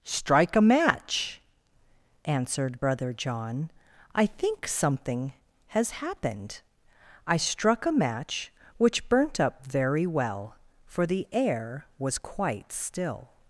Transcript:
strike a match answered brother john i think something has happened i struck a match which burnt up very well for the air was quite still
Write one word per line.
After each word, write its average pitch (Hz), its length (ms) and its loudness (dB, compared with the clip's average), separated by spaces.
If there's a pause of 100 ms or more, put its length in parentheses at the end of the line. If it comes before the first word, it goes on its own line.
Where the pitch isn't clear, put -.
strike - 520 2
a 220 60 8
match - 800 2 (840)
answered 131 560 -2
brother 131 340 0
john 120 580 -4 (420)
i 214 120 4
think - 420 -4
something 135 680 -2 (340)
has 226 240 -2
happened 110 720 -8 (640)
i 170 120 2
struck - 480 0
a 339 60 2
match 135 600 -2 (260)
which - 320 2
burnt 262 300 2
up 135 260 0
very 135 400 0
well 113 500 -2 (300)
for 175 200 -2
the 185 260 -4
air 135 560 -2 (100)
was 135 200 -2
quite - 560 -6
still 139 600 -8 (180)